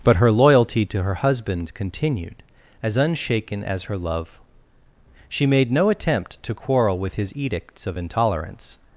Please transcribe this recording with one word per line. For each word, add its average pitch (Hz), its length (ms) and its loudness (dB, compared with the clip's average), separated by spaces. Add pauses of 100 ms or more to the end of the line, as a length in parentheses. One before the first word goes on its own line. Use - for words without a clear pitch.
But 117 140 6
her 117 140 4
loyalty 120 560 6
to 95 160 -4
her 95 120 -2
husband 110 580 -4
continued 98 720 -6 (380)
as 110 160 -2
unshaken 127 640 -2
as 98 200 -4
her 104 140 -6
love. 82 400 -6 (880)
She - 180 -2
made 135 260 4
no 165 180 2
attempt 151 540 -2
to 113 120 -8
quarrel 113 420 0
with 95 180 -6
his 101 200 -6
edicts 135 500 -8
of 87 140 -6
intolerance. 87 800 -4 (180)